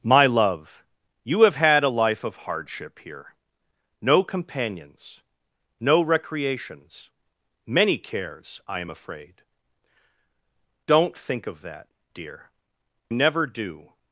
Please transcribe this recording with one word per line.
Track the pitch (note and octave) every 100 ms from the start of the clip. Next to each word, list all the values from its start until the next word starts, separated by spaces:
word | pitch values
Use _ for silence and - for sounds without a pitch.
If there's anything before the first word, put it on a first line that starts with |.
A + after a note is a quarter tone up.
'My | A2+ C3+
love, | C3+ A#2 G#2 E2 D#2 - _ _ _ _
you | A2+ F#3+
have | G#3+ C3+
had | D#3 D3
a | C#3
life | A#2 A2+ A2
of | A#2 -
hardship | - E2 D#2+ - D2+ -
here. | E2 C#2+ C#2+ _ _ _ _ _ _ _
No | A2 D#3+
companions, | F#3 F#3 F3 C#3 A2+ F2+ C#2+ _ - - _ _ _ _ _ _
no | A#2+ E3
recreations, | D#3+ D#3+ - D#3 C#3 C3 - F2 D2+ - - _ _ _ _ _ -
many | C#3+ G#3+ D#3+
cares | - G#2 F2 D2+ - - -
I | F#2+
am | E2+
afraid?' | D2 - E2+ D2+ _ _ _ _ _ _ _ _ _ _ _ _ _ _ _ -
'Don't | D#3 F3 -
think | - B2 G2+
of | D#2+
that, | E2+ D#2 - _ _
dear. | - D#2 D2+ - _ _ _ _ _ _
never | A#2 D3 D#3 D3
do. | A2 G2+ D#2 - _ _